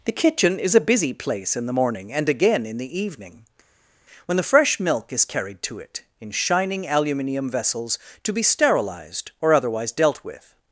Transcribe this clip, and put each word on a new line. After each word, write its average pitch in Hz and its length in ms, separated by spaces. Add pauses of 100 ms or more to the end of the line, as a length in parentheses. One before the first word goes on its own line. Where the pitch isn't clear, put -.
The 233 60
kitchen 208 460
is 180 160
a 220 80
busy 170 320
place 107 420
in 120 120
the 123 60
morning, 117 380
and 147 160
again 151 380
in 110 120
the 131 220
evening, 110 440 (840)
when 180 100
the 180 80
fresh 277 340
milk 156 340
is 123 140
carried 101 380
to - 160
it - 240 (160)
in 107 100
shining 190 560
aluminium 139 640
vessels 117 480 (240)
to 214 100
be 214 120
sterilized 98 960
or 160 140
otherwise 117 400
dealt - 320
with. 71 280 (180)